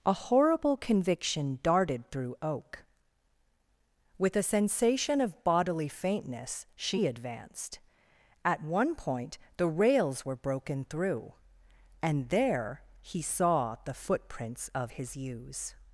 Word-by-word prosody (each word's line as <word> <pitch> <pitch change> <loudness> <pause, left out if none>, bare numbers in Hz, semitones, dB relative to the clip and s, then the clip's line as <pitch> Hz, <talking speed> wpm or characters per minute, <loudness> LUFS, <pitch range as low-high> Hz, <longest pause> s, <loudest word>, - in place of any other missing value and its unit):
A 195 - +5
horrible 290 - +4
conviction 175 - +1
darted 165 -8 +3
through 125 -2 -6
Oak. 155 -5 -6 1.3
With 190 0 +2
a 205 - +5
sensation 235 +8 +3
of 225 - -1
bodily 170 -3 +2
faintness 160 - -4
she 200 0 0
advanced: 120 -3 -7 0.7
at - - +2
one 205 - +1
point 130 - -5 0.2
the 175 -1 +3
rails 190 - +4
were 135 -1 -4
broken 135 +2 -4
through, 165 - -3 0.7
and 145 -6 0
there 250 +7 +1 0.2
he 175 - -6
saw 155 -8 +2
the - - -6
footprints 115 +1 -4
of 125 -3 -4
his 125 +1 -9
ewes. 125 - -8
165 Hz, 115 wpm, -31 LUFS, 130-200 Hz, 1.3 s, A